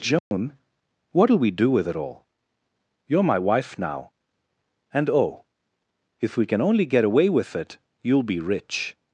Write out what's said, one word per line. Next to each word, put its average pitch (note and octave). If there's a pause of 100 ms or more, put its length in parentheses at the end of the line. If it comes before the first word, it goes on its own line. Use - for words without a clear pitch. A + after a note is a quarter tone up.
Joan, B2 (580)
what'll A3+
we A#2
do G#2
with G#2
it E2
all? C#2 (800)
You're F3
my G#2
wife G#2
now. D2+ (840)
And, C#3+
oh! A#2 (760)
If A2+
we A2+
can G#2+
only G3+
get B2
away C3
with C3
it - (240)
you'll B2+
be F2+
rich!" - (180)